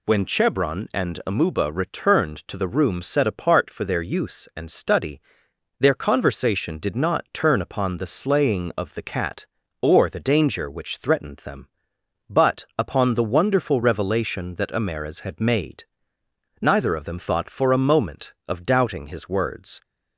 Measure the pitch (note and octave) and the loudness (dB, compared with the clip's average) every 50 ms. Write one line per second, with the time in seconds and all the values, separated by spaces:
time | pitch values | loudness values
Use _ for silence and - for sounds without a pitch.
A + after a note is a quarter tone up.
0 | _ - A2 G2+ F#2+ - - - A3 A#3 C3 G2 F2+ D#2 D#2+ F#2 A2 - - G2+ | _ 2 2 2 2 0 0 2 2 2 2 0 -2 -2 -2 -6 -6 -4 -4 -2
1 | F#2 F2 E2 - - - G2 A2+ D#3+ F#3 B2 F#2+ D#2 D2+ D#2 F2 F#2 _ - - | -2 -2 -4 -6 -6 -4 0 0 0 2 2 0 -2 0 0 -4 -4 _ -6 -2
2 | - G3+ G3+ D3+ F#2+ D#2 D2+ - - - - F2 F#2+ F2 F#2+ C#3+ D3+ A2+ F2+ F2 | 2 4 4 4 2 0 -6 -12 -12 -12 -4 -4 -4 -2 2 2 2 2 0 -2
3 | - - - C#3+ B2+ A2 - - - E3+ E3+ C#3+ - - - - G#2 F2+ F#2 E2+ | -4 -2 0 0 0 0 -2 -2 2 4 4 4 2 0 -6 -6 -2 -2 0 -2
4 | E2+ F#2 B2 F#3 C#3 - - - - - _ - E2 E2 - - - - G#3 E3+ | -2 -2 -4 -4 -4 -4 -8 -12 -14 -12 _ -10 -8 -8 -8 -6 0 0 0 0
5 | - D#2 C#2+ - _ _ _ _ _ _ _ _ _ _ _ _ B2+ C#3 C3+ _ | 0 -4 -10 -12 _ _ _ _ _ _ _ _ _ _ _ _ 4 4 4 _
6 | - G3+ A#3+ C4 G#3 D3 - - - A#2+ G2+ - - - D#2+ D#2 - G2+ F2+ A#2 | 0 0 0 4 2 2 0 2 0 0 0 0 -4 -6 -8 -4 -4 -4 -2 0
7 | D3 E3+ E3+ - - _ - - - D#3 C#3 G#2 F2 _ - G#2 G2 F#2 F2+ D#2+ | 0 0 -2 -4 -6 _ -6 0 2 2 2 2 0 _ -4 -2 -2 -2 -2 -4
8 | F#2 - - - - C3 C#3+ D3 D3 B2 G#2 F2+ F2 E2+ - - F2+ - - - | -6 -6 -6 -6 -2 0 2 2 2 2 2 0 -2 -4 -4 -6 -8 -6 -8 -12
9 | - - - C3+ G2+ D2+ - - - _ _ _ _ _ _ _ - C#3 F3 D#3+ | -12 -6 -4 -4 -4 -4 -6 -10 -18 _ _ _ _ _ _ _ 2 6 6 6
10 | G2 E2 - F2 - C3+ C#3+ D#3 D#3 C#3 - - D#2 C#2+ D2 E2 - - - - | 6 4 0 -4 0 2 2 4 2 2 0 -4 -6 -6 -8 -10 -8 -8 -10 -8
11 | - C#3 C3+ - - D2 C#2 - - - C#2+ C2+ C#2 _ _ _ _ _ _ _ | -2 -2 -2 -2 -2 -12 -14 -12 -12 -12 -12 -12 -16 _ _ _ _ _ _ _
12 | _ _ _ _ _ _ G2+ D3+ E3 A#2 - - - _ _ - A#2 - - C3+ | _ _ _ _ _ _ 2 2 2 2 0 -4 -14 _ _ -6 -6 0 2 2
13 | B2+ B2+ A#2 A2 A#2 G#2+ A2 D3+ F#3 G#3+ G3 F3+ - - D3 B2 A2+ A#2+ A2 A2 | 2 4 4 2 0 2 2 2 2 4 0 0 2 2 0 2 4 2 2 2
14 | G2+ F#2+ A2 A#2 A2 - - G2 F2 F2+ F2 E2+ G2+ - - A2 A2 F#2 D#2+ D2+ | 0 0 0 0 0 -2 -4 -6 -6 -6 -4 -4 -4 -2 -2 -2 -2 -2 -2 -4
15 | D2+ D2+ D#2 - - G2+ D#2+ _ A2 A#2 A#2+ G#2 D#2 - - - - _ _ _ | -6 -6 -6 -6 -6 -8 -4 _ 2 2 2 2 -2 -4 -12 -18 -20 _ _ _
16 | _ _ _ _ _ _ _ _ _ _ _ _ - C#3+ F3+ G#3+ C#3+ G#2+ E2 D#2 | _ _ _ _ _ _ _ _ _ _ _ _ 2 2 2 2 2 0 -2 -2
17 | D2 - E2+ F2+ - - F2+ E2+ - - - - C3+ C3 C3 C3 C3 C#3 D3+ D#3 | -4 -6 -8 -6 -2 0 0 0 -2 -4 -4 0 2 4 4 4 4 4 4 4
18 | A2 D#2+ D2 - - - _ _ _ - F2+ E2+ F2 - B2+ B2+ B2+ A2+ G#2 D#2+ | 2 0 -6 -12 -16 -16 _ _ _ -6 -6 -6 0 2 2 2 2 0 -2 -8
19 | C#2+ C#2+ D#2+ D#2 - - F#2 G2 F2 C2 - - - - - - _ _ _ _ | -8 -8 -10 -10 -6 -2 0 0 0 -2 -4 -8 -8 -8 -8 -8 _ _ _ _
20 | _ _ _ | _ _ _